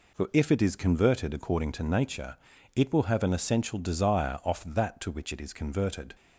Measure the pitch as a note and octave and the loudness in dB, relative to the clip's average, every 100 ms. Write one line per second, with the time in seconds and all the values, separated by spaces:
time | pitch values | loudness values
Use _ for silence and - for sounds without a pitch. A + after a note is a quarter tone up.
0 | _ - F#2 D3+ D3 C#3 G2 - G2 E2 | _ -4 2 2 4 4 4 2 2 4
1 | A2 B2+ D2+ D2 - E2+ D#2 - D#2 F#2 | 4 2 -4 -6 -2 0 0 -4 0 0
2 | C3+ - C2 - _ - _ - C3+ D#3+ | 0 -6 -10 -14 _ -20 _ -2 2 2
3 | A#2 A2+ F#2+ F2+ - A2+ A2 G#2 F2 D#2+ | 2 2 2 0 2 0 0 -4 -4 2
4 | G2 G2+ C#2 C2+ - E2+ F2 D#2 G#2 - | 2 2 0 -4 -4 -4 -4 -2 -2 -4
5 | - D2+ - D2 C#2+ - D2+ E2 G2 - | -8 -8 -8 -10 -12 -6 -4 -2 -2 -4
6 | C2 - _ | -14 -18 _